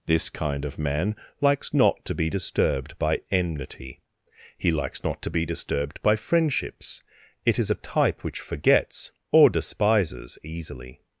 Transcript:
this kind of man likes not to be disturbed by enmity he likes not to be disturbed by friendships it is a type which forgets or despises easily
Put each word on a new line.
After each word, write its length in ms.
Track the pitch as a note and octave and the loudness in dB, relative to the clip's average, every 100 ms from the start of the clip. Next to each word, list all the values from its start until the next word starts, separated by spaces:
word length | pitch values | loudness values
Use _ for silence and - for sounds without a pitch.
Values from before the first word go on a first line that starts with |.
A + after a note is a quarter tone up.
this 240 | - E2 - | 2 0 0
kind 360 | - D2+ C#2+ | -2 -2 -2
of 140 | C#2+ D2+ | -4 -2
man 360 | D2+ D2 F#2+ G#2+ - _ | -2 0 -2 -4 -14 _
likes 320 | C#3+ C#3+ - | 0 0 -2
not 300 | D3 G#2+ - | 2 2 2
to 100 | - | -6
be 140 | D#2+ E2 | -2 0
disturbed 680 | E2+ - - E2+ C#2 C2+ - | -2 -2 2 2 2 -4 -2
by 240 | D#2 D#2+ _ | 0 0 _
enmity 720 | F#2+ F2 D2+ C2 - C2 - _ _ _ _ - _ | -2 0 -4 -8 -10 -12 -14 _ _ _ _ -20 _
he 140 | F2 | 0
likes 320 | D#2 C2+ - | 0 -2 -4
not 180 | E2 D2+ | -4 -2
to 60 | - | -2
be 160 | E2 | -2
disturbed 560 | E2 E2 - D2 D2 - | -2 -4 -2 -2 -2 0
by 140 | G#2+ | 0
friendships 840 | A2 - E3+ D#3+ - - _ - - _ _ - _ | 0 2 2 2 -2 -6 _ -10 -10 _ _ -20 _
it 120 | - A2+ | 0 0
is 140 | G#2 | 0
a 40 | |
type 480 | G2+ - D#3 B2+ - | -2 -2 0 0 0
which 160 | D#2+ - | -6 -8
forgets 720 | - D2+ B2+ A#2 - - - _ _ | -8 0 4 2 2 -10 -10 _ _
or 180 | D#3+ C#3+ | 6 6
despises 880 | E2 - - G#2 A2 E2 B1 A#1+ - | 4 -2 0 2 2 0 -6 -10 -10
easily 580 | D#2 E2 D#2+ B1+ B1+ C2 _ _ | -8 -6 -6 -8 -10 -16 _ _